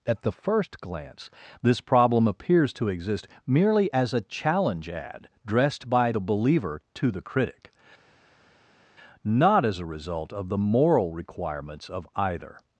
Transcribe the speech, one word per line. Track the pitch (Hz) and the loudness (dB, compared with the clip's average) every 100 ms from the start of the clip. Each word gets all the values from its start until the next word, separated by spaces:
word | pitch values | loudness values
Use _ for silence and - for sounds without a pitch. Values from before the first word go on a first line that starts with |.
At | - 113 | -2 -2
the | 110 | -2
first | - - 220 180 - | -4 -2 -2 -2 -10
glance, | 95 85 69 - - - - - | -10 -10 -10 -18 -20 -20 -20 -2
this | 120 123 | 2 2
problem | - 127 120 117 113 | 4 4 6 6 2
appears | 101 - 175 139 | 0 2 2 2
to | - 110 | 0 -4
exist | 90 90 101 - - | -2 -4 -6 -6 -14
merely | - 135 208 214 196 | 0 2 4 2 2
as | 131 127 | 0 0
a | 123 | -2
challenge | - - 151 185 165 85 80 | -4 -4 -2 0 0 -2 -8
ad | 82 71 - - _ | -10 -12 -16 -20 _
dressed | 107 110 143 - 120 | -2 2 2 -2 0
by | 123 120 | 2 2
the | 110 | 0
believer | 95 104 120 165 92 76 _ | -2 0 2 0 -2 -8 _
to | - 131 | -4 -4
the | 92 | -4
critic, | - 135 117 - - _ _ - _ _ _ _ _ _ _ _ _ - - _ | -4 -2 -2 -6 -20 _ _ -20 _ _ _ _ _ _ _ _ _ -20 -20 _
not | 107 113 175 214 | -2 2 4 4
as | 120 90 | 2 -2
a | 82 | -8
result | 78 80 85 78 | -10 -6 -6 -6
of | 101 92 | -10 -4
the | 101 | -2
moral | 104 117 160 147 90 | 2 4 4 2 0
requirements | 82 87 - 85 73 73 76 - | -6 -10 -8 -6 -6 -10 -14 -10
of | 92 80 - | -12 -8 -4
either. | 98 85 71 - _ | -2 -4 -10 -20 _